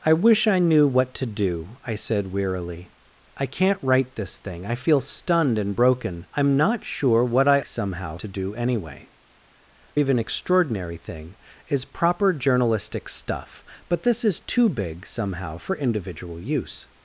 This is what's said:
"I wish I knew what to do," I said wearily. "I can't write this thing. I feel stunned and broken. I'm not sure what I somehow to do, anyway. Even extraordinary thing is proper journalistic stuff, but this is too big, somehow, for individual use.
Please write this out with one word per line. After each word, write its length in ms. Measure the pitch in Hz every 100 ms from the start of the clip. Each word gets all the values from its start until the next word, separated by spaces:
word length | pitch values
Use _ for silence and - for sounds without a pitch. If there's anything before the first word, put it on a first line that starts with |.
"I 100 | 156
wish 340 | 160 214 214 220
I 100 | 185
knew 300 | 175 156 147
what 260 | 127 127
to 120 | - 123
do," 500 | 104 98 85 85 120
I 80 | -
said 380 | 107 - 107 95
wearily. 600 | 98 98 92 87 85 90 _ _ _ _ -
"I 80 |
can't 320 | 135 - 190 196
write 320 | 131 131 127
this 240 | - 95 -
thing. 260 | 101 87
I 80 | 98
feel 260 | 120 - 143
stunned 600 | 123 - - 170 151 110
and 160 | 101
broken. 500 | 101 127 127 107 85 85
I'm 240 | - 143 139
not 260 | 165 240
sure 400 | - - 135 113
what 240 | 123 120 135
I 140 | 143
somehow 540 | - - 101 87 87 82
to 80 | 104
do, 260 | 95 95
anyway. 560 | 113 123 120 80 71 - _ _ _ _ _ _ _ _ -
Even 200 | 135 127
extraordinary 800 | 110 - - 180 156 104 87 85
thing 400 | - 80 80 101 - - -
is 180 | 139
proper 480 | - - 170 175 196
journalistic 760 | 156 135 127 120 110 - 104 -
stuff, 560 | - - 73 - - - - -
but 140 | 175
this 240 | 240 226
is 140 | 226 -
too 280 | - - 233
big, 380 | 123 90 82
somehow, 540 | 95 - 101 90 87 82
for 180 | - 190
individual 600 | 135 107 90 82 87 82
use. 460 | 101 147 78 - - _